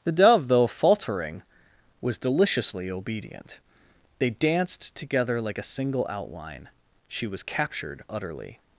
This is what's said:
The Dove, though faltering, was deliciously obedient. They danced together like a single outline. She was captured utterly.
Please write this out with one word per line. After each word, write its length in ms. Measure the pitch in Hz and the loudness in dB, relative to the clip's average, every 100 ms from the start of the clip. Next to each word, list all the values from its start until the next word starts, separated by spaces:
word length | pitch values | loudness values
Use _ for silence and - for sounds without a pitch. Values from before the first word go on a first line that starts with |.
The 80 | - | -2
Dove, 360 | 160 202 233 127 | 6 8 8 6
though 200 | 123 120 | 6 6
faltering, 720 | - 160 208 - 98 78 85 _ _ _ _ _ _ | 4 4 4 2 -4 -4 -10 _ _ _ _ _ _
was 160 | 127 113 | -4 -2
deliciously 760 | 131 143 196 - - 95 92 | 0 2 4 2 -2 -6 -6
obedient. 680 | 92 110 110 - - - - _ _ _ _ _ _ | -6 -6 -8 -8 -16 -16 -20 _ _ _ _ _ _
They 120 | 127 | -2
danced 640 | 110 156 170 180 - - | 2 2 2 0 -4 -6
together 460 | - 143 131 123 120 | -8 -2 -2 0 -2
like 180 | 110 101 | -2 -4
a 40 | |
single 440 | - - 135 127 - | -2 -2 -2 -2 -4
outline. 580 | 101 57 80 78 69 - _ _ _ _ | -6 -10 -12 -12 -14 -18 _ _ _ _
She 180 | - 110 | -8 -6
was 160 | 95 | -6
captured 600 | - - 147 - 76 71 - | -6 -4 -4 -6 -10 -12 -10
utterly. 520 | 107 92 71 50 117 _ | -8 -8 -10 -12 -16 _